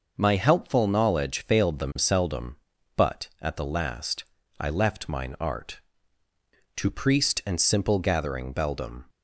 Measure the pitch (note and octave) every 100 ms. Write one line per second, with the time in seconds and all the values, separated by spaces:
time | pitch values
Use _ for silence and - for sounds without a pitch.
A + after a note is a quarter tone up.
0 | _ - G#2 G2+ A2 F3+ - C3 G#2 G#2
1 | A2+ E2 C#2 - - A2 F#2 C#2+ C#2 -
2 | - F#2+ F2 C2 B1 - _ _ _ -
3 | E2+ - - _ D#2+ D#2 C#2+ E2 D2+ A1+
4 | - - - _ _ _ D2 D#2+ G#2+ -
5 | - C#2 C2 - D#2+ A#1 - - _ _
6 | _ _ _ _ _ _ _ - G2+ -
7 | C3+ C#3 - - - F2 - G2+ G2+ G2+
8 | F2+ E2 D2 C2 B1+ C#2 D2+ C#2 A#1 A#1+
9 | - _